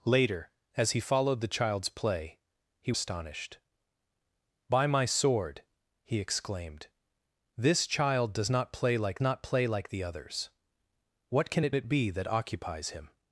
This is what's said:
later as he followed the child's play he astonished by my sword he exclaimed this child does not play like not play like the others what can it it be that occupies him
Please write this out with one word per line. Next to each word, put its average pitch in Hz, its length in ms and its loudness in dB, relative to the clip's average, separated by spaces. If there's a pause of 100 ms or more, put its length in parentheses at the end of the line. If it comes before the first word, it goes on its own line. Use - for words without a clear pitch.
later 117 460 4 (240)
as 120 160 2
he 123 80 0
followed 135 420 2
the 113 60 -2
child's 104 420 0
play 85 500 -4 (420)
he 127 100 -2
astonished 85 680 -6 (1120)
by 127 160 4
my 139 180 4
sword 110 580 2 (420)
he 110 160 -2
exclaimed 87 680 -6 (680)
this 147 300 2
child 131 460 0
does 104 160 0
not 127 240 0
play 120 240 2
like 104 260 0
not 131 240 0
play 127 240 2
like 107 240 -2
the 95 120 -4
others 82 480 -8 (800)
what 143 200 0
can 160 140 2
it 139 140 0
it 131 140 -2
be 123 240 2
that 92 160 -2
occupies 87 640 -4
him 73 220 -12 (200)